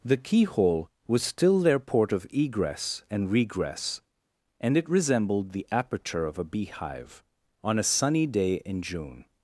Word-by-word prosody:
The 135 +2 +3
keyhole 130 - +2 0.2
was 120 +1 +2
still 185 +7 +4
their 165 -6 +5
port 120 -5 +1
of 100 -4 -1
egress 110 - -2
and 100 -2 -2
regress, 115 -1 -1 0.6
and 125 +6 +1
it 165 -1 +2
resembled 110 - +2
the 95 0 -7
aperture 115 -8 -2
of 75 +3 -8
a 90 - -3
beehive, 100 +5 -9 0.4
on 110 +1 +1
a - - -1
sunny 155 +3 +3
day 95 -8 0
in 95 -2 -5
June. 80 -9 -9
110 Hz, 155 wpm, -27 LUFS, 95-135 Hz, 0.6 s, their